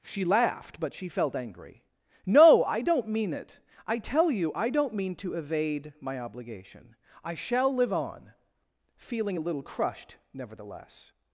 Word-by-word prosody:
She 195 -2 -5
laughed, 220 +7 +1
but 155 -4 -4
she 185 - -8
felt 150 -4 -2
angry. 105 -9 -10 0.4
"No, 300 - +10
I - - -2
don't 325 -10 +1
mean 215 -5 -2
it. 285 - -11 0.3
I 225 +2 -1
tell 315 +9 +2
you 175 - -1
I 230 - -1
don't 290 -3 0
mean 190 -3 -4
to 190 - -7
evade 155 -2 -4
my 135 -2 -7
obligation. 120 -1 -13 0.3
I 170 - -6
shall 250 - 0
live 250 -1 +1
on... - - -5 0.6
feeling 220 -6 -5
a - - -4
little 155 -4 -4
crushed, - - -6 0.2
nevertheless." 110 -5 -14
180 Hz, 160 wpm, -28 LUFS, -, 0.6 s, No